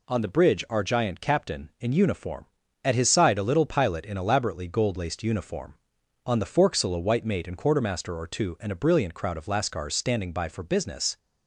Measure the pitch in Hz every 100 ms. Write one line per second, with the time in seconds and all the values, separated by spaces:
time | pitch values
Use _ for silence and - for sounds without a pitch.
0 | - 123 107 143 175 95 - 110 101 120
1 | 107 82 - 147 - 73 73 _ 123 147
2 | 202 - - 73 - _ _ _ 139 120
3 | 120 - 160 101 101 151 147 - 123 82
4 | 104 98 92 135 120 82 90 98 107 90
5 | 85 - 107 107 - 78 67 - _ _
6 | _ _ - 120 98 - 185 - 101 87
7 | 92 117 110 95 82 90 147 151 110 90
8 | - 82 82 - 98 82 107 92 151 170
9 | 90 - 98 80 90 104 - 85 73 -
10 | - 120 90 87 82 - 82 196 - 67
11 | - - _ _